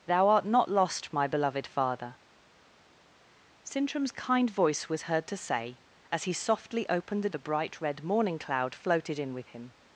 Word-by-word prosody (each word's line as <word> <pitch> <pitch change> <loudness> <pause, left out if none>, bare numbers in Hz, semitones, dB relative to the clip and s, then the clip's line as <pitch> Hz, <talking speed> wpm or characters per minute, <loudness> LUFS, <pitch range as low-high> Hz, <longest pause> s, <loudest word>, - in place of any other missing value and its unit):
"Thou 180 +3 +6
art 210 -1 +6
not 240 +4 +5
lost, 185 -4 +1
my 140 -1 +2
beloved 140 -1 -1
father!" 125 -2 -2 1.5
Sintram's 275 -1 -2
kind 250 0 +2
voice 185 -9 +1
was 160 -1 -3
heard 160 -1 -1
to 200 - -5
say, 120 -8 -4 0.3
as 165 - -1
he 180 - -1
softly 220 +5 -1
opened 205 +4 -1
the 205 - +1
the 150 - -8
bright 155 +2 -2
red 150 0 -3
morning 195 -3 +1
cloud 130 -3 -1
floated 165 -4 -1
in 135 -3 -4
with 125 -1 -10
him. 120 +1 -15
165 Hz, 170 wpm, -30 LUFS, 140-205 Hz, 1.5 s, Thou